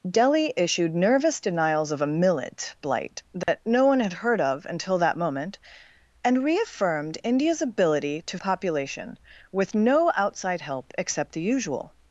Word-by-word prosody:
Delhi 280 +10 +4
issued 170 -1 +1
nervous 270 - +3
denials 160 -5 0
of 150 -1 -4
a 145 - +2
millet 175 +5 0
blight - - -4
that 180 -2 -1
no 245 +4 +4
one 275 -1 +5
had 205 -6 -1
heard 230 +5 0
of 135 +2 -1
until 185 +2 -2
that 170 -2 +2
moment 165 +2 -4 0.6
and 255 +1 +3
reaffirmed 195 - -1
India's 290 +8 +1
ability 155 - 0
to 190 - -7
population 185 +2 -4 0.3
with 195 +1 -1
no 270 +10 +4
outside 185 -4 -1
help 135 -4 -8
except 165 -4 -3
the 160 - -6
usual. 225 - -2
185 Hz, 150 wpm, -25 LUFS, 160-240 Hz, 0.6 s, one